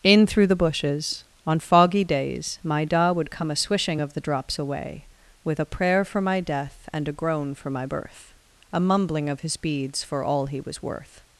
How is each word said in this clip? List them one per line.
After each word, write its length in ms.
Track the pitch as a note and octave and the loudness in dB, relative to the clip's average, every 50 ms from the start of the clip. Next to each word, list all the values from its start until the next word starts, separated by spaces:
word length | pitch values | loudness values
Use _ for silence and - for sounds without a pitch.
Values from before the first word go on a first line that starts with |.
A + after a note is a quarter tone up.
| - | 8
In 220 | F#3+ G#3 G#3+ G#3+ | 8 8 8 8
through 220 | G3 - G#3+ G3+ | 6 6 4 4
the 80 | F#3 F#3+ | 4 4
bushes, 680 | F3+ F3+ D#3+ D3+ - - C#3+ C#3+ D3+ D#3 - - - - _ _ _ _ | 2 2 0 0 0 -2 -2 -2 -2 -4 -8 -8 -10 -12 _ _ _ _
on 140 | D#3+ D#3+ D#3+ | 0 0 0
foggy 440 | - - F3+ F3 F3 F3 F3+ G3+ G3 | 2 6 6 8 8 6 4 0 0
days, 540 | E3+ D#3 C#3 C3+ C#3 B2 B2+ D#3 - - - - | 0 0 0 0 -2 -6 -6 -8 -10 -12 -8 -4
My 220 | D#3+ D3+ D3+ D#3 | -2 -2 -2 0
Da 260 | D#3 F3 E3 E3+ F3 | 2 2 2 2 2
would 180 | F3+ E3+ D#3 - | 2 0 -4 -6
come 220 | - - E3 D#3 | -6 -6 -6 -4
a 40 | D3 | -2
swishing 460 | - - - G#3 G3+ - - D#3+ D3+ | -4 -2 -2 -2 -2 0 -2 -2 -4
of 140 | D3 C#3+ | -4 -6
the 80 | - D3+ | -6 -6
drops 360 | - D#3 D3 C3 - - - | -4 -2 -4 -4 -4 -6 -6
away, 500 | - C#3+ C#3 C#3 D3 - C#3 - D3+ - - - _ _ _ _ _ | -6 -4 -6 -6 -6 -8 -10 -12 -14 -18 -20 -20 _ _ _ _ _
With 160 | _ - D#3 D3+ | _ -4 -2 -2
a 60 | D3+ | -4
prayer 400 | - - - F#3 F3+ F#3 F#3+ G3 | -6 -2 0 2 2 4 2 2
for 160 | - - G#3 | 0 -2 -2
my 180 | F#3+ F#3+ F#3+ F#3+ | 0 0 0 -2
death 480 | F3 - D3 C#3 C#3+ C#3 - - - - | -2 -2 -2 -2 -4 -6 -10 -16 -16 -8
and 160 | - D#3 D3 | -6 -4 -4
a 40 | D3 | -4
groan 440 | D3 - E3 E3 D#3+ D3+ C#3+ C#3+ C#3 | -4 -2 -2 -2 -2 -2 -2 -6 -8
for 160 | - - C#3+ | -8 -6 -6
my 160 | C3+ B2+ C3 | -6 -4 -4
birth, 500 | C3+ D3+ - - - - - - - - _ _ _ _ _ _ _ - | -4 -6 -6 -8 -10 -18 -20 -20 -20 -20 _ _ _ _ _ _ _ -2
A 60 | E3+ | 0
mumbling 480 | F3+ F#3 F#3+ G3 G3 E3 D#3 D#3 D3 D3 | 2 2 2 2 2 0 -2 -2 -2 -2
of 100 | C#3+ C3+ | -4 -4
his 160 | - D#3+ - | -6 -8 -6
beads 480 | - - D#3+ D3 C#3 C3+ C3+ C#3 - - | -4 -4 -4 -2 -2 -4 -6 -6 -10 -8
for 180 | - D3+ C#3 | -6 -6 -4
all 260 | C3+ - C#3+ C#3 C3+ | -2 0 0 0 -2
he 120 | C#3 C#3 C3+ | -4 -6 -8
was 240 | - - - - - | -8 -10 -12 -8 -8
worth. 380 | - - - - - - - - _ _ | -8 -8 -8 -12 -18 -20 -20 -20 _ _